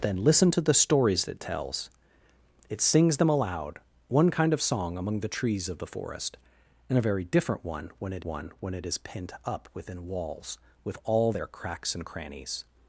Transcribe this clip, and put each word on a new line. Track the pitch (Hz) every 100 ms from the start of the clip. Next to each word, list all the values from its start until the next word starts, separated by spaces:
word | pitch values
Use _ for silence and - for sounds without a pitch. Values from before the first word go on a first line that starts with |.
Then | 107 92
listen | 117 160 185
to | 170
the | 151
stories | - - 143 117 90 -
it | -
tells; | - 80 69 - - _ _ _ _ _ _ _ -
it | 107
sings | - 156 165 139
them | 160
aloud, | 147 104 87 73 - _ _ _
one | 135 175
kind | 165 160
of | 156
song | - 117 87 87
among | 98 107
the | 98
trees | - 123 101 95
of | 80
the |
forest, | - - 90 78 - - _ _ _ _ _
and | 131
a | 110
very | 98
different | 87 - - 110
one | 85 78 80 -
when | 98
it | 95
one | 85 76 - -
when | 95
it | 92 87
is | -
pent | - - 90 -
up | - 104 -
within | 90 82 92 87
walls | 92 82 73 - - _ _
with | - -
all | - 110 113
their | 98 78
cracks | - 90 85 - 87
and |
crannies. | 82 82 73 71 - - - _